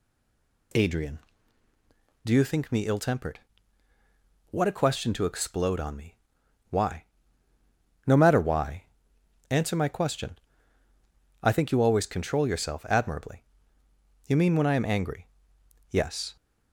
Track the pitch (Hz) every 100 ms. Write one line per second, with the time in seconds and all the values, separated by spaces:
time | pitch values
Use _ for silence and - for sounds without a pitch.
0 | _ _ _ _ _ _ _ 113 101 82
1 | 73 78 _ _ _ _ _ _ _ _
2 | _ _ 110 123 135 156 - 113 104 104
3 | - 127 80 - _ _ _ _ _ _
4 | _ _ _ _ _ - 175 - 135 135
5 | 120 101 92 - - 90 90 90 73 71
6 | 80 _ _ _ _ _ _ 92 104 82
7 | _ _ _ _ _ _ _ _ _ _
8 | - 135 165 143 80 78 71 82 _ _
9 | _ _ _ _ _ 139 165 170 147 -
10 | 160 - - 90 _ _ _ _ _ _
11 | _ _ _ _ 110 107 147 123 117 110
12 | - 92 - 143 143 85 - 76 - 110
13 | 120 76 - - _ _ _ _ _ _
14 | _ _ - 143 175 160 143 139 110 104
15 | 90 - - _ _ _ _ _ _ 95
16 | 76 - - - _ _ _